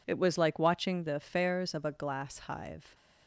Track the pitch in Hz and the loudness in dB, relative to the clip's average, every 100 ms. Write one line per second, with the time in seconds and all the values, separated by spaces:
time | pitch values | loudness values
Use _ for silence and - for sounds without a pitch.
0 | - 175 180 165 160 - 165 175 - 180 | -2 2 2 4 2 4 4 4 0 -2
1 | 160 147 - 180 180 180 180 156 151 147 | -2 -4 -2 0 2 0 -2 -2 -4 -4
2 | 143 135 139 - - - - 160 - - | -4 -4 -6 -10 -8 -8 -8 -12 -16 -20
3 | _ _ | _ _